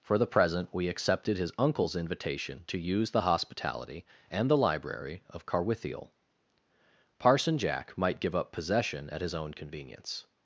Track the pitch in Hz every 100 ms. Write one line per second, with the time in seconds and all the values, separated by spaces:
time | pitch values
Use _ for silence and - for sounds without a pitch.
0 | - 107 113 101 87 87 90 92 90 85
1 | - 95 - 98 85 - 143 147 87 87
2 | 82 87 82 71 - 65 - 92 87 98
3 | 110 117 90 82 - - 76 62 62 76
4 | - - _ 95 127 151 110 76 69 -
5 | 65 82 - 82 - 87 92 113 76 60
6 | - _ _ _ _ _ _ _ _ _
7 | _ _ 123 143 - 156 90 65 - -
8 | 92 - 90 87 - - 80 107 113 71
9 | 71 78 87 82 78 78 76 78 65 -
10 | - - - _